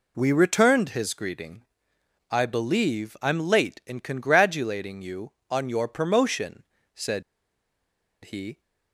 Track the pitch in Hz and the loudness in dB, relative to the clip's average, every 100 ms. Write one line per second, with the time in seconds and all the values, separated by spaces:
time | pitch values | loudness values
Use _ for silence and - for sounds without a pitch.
0 | _ - 131 143 180 - 233 269 156 120 | _ -2 2 4 4 6 6 6 2 -4
1 | 107 - 101 85 80 92 _ _ _ _ | -6 -6 -8 -8 -12 -16 _ _ _ _
2 | _ _ _ 120 123 117 113 208 196 110 | _ _ _ 0 0 -2 0 0 0 -2
3 | 110 - 135 160 160 214 139 - - 123 | -8 -4 -2 -2 2 2 2 -6 -14 -12
4 | - 135 131 160 202 160 113 101 98 98 | -8 -8 4 4 4 0 -4 -4 -8 -10
5 | 92 92 110 _ _ 131 131 117 117 - | -10 -10 -12 _ _ -4 -2 -4 -4 -4
6 | 160 214 262 - 90 - _ _ _ - | 0 2 2 -2 -8 -10 _ _ _ -10
7 | - 101 - _ _ _ _ _ _ _ | -6 -6 -6 _ _ _ _ _ _ _
8 | _ _ - 101 98 139 _ _ _ | _ _ -12 -10 -10 -14 _ _ _